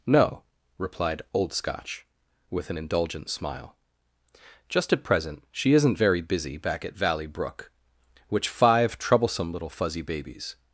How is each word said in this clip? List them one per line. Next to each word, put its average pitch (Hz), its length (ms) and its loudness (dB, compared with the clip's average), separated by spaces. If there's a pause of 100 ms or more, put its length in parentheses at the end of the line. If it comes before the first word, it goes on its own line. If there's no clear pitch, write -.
No," 127 380 4 (340)
replied 82 440 -4 (120)
Old 95 200 0
Scotch, - 520 -8 (440)
with 87 200 -6
an 87 80 -6
indulgent 80 540 -4
smile. - 460 -10 (960)
"Just - 240 0
at 147 100 0
present 80 480 0
she - 220 2
isn't 143 240 6
very 95 240 4
busy 78 360 -4
back 82 280 -6
at - 120 -10
Valley 80 300 0
Brook 78 440 -8 (580)
which 104 200 -2
five 117 500 4
troublesome 113 540 2
little 82 160 -6
fuzzy 82 320 -4
babies." 73 560 -8 (160)